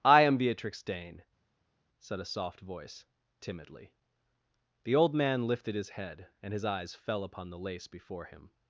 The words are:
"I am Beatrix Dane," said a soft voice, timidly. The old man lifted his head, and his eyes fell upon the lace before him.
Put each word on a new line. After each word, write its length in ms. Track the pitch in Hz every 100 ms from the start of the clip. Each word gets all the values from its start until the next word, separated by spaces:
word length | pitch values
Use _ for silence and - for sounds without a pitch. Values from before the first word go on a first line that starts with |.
"I 180 | 135 151
am 160 | 147 135
Beatrix 440 | 127 110 107 -
Dane," 420 | - 92 85 85 - _ _ _ _ _ _ _
said 180 | - 95
a 60 |
soft 360 | 95 107 90 -
voice, 440 | 95 87 73 - - _ _ _
timidly. 520 | - 87 76 - 98 _ _ _ _ _ _ _ _ _
The 120 | 117 135
old 180 | 165
man 320 | 147 139 131 117
lifted 280 | 120 -
his 160 | 104 98
head, 380 | - 95 78 92 _
and 120 | 101
his 100 | 104
eyes 300 | 107 98 87
fell 300 | - - 107
upon 260 | 95 95 90
the 80 | 87
lace 300 | 95 90 -
before 380 | 87 - 90 82
him. 260 | 76 85 _